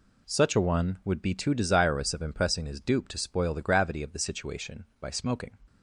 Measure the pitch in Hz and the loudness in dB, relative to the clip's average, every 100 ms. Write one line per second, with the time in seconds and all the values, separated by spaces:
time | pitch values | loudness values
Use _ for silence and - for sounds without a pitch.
0 | _ _ - - 117 110 90 85 90 92 | _ _ -6 2 4 4 4 4 2 -2
1 | 98 87 95 90 - 131 90 90 87 69 | -2 0 0 0 0 0 4 6 6 2
2 | 69 - 78 - 87 - 76 71 - 131 | -2 -4 -6 0 0 0 -4 -6 0 0
3 | - - - 90 85 78 76 92 87 76 | -2 -10 -4 0 0 -2 2 2 2 -2
4 | 73 82 - - 73 - - - - _ | -8 -6 -6 -6 -8 -10 -10 -14 -18 _
5 | - - 127 120 - - - _ | -8 -6 -4 -4 -6 -14 -20 _